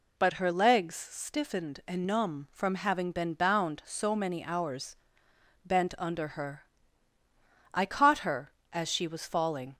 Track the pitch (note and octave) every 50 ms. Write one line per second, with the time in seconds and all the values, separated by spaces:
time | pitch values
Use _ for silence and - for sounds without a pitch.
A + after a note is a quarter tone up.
0 | _ _ _ _ F#3+ F#3 F3 - F#3 F3+ F3 F3+ G3+ A#3+ B3+ A3 F3 E3 - -
1 | - - - - - - - D4 D4 - - F#3 E3+ D3+ C#3 - - - F3+ F#3
2 | F3+ F#3+ G#3 A3+ A3 F3+ D3+ C#3 C#3+ - _ - - F#3+ F#3+ F3 F3+ G#3 F#3 F3+
3 | F3+ F3+ E3+ F3 E3+ E3+ D#3+ - F3 F#3 G#3 G#3+ F#3 D#3+ D3+ - - - - -
4 | - G#3+ G#3+ G#3+ G3+ F#3 F3+ E3 - - F3 F3 F3 D3+ B2+ C3+ - - - _
5 | _ _ _ _ _ _ _ _ _ _ _ _ _ F3+ F#3+ F#3 F3+ F3 - -
6 | F#3 E3+ E3+ E3 D#3 D3 - D#3 C#3+ C#3+ C#3+ D3 - _ _ _ _ _ _ _
7 | _ _ _ _ _ _ _ _ _ _ _ _ _ _ - F3 G3 F#3+ - -
8 | C#4+ C#4+ D4+ - - F#3 C#3+ B2 C#3+ - _ _ _ _ - E3+ E3 D#3+ - -
9 | F3+ D#3+ E3 D#3+ - - - F3 D#3+ E3 D#3 C3+ B2+ C3+ C3+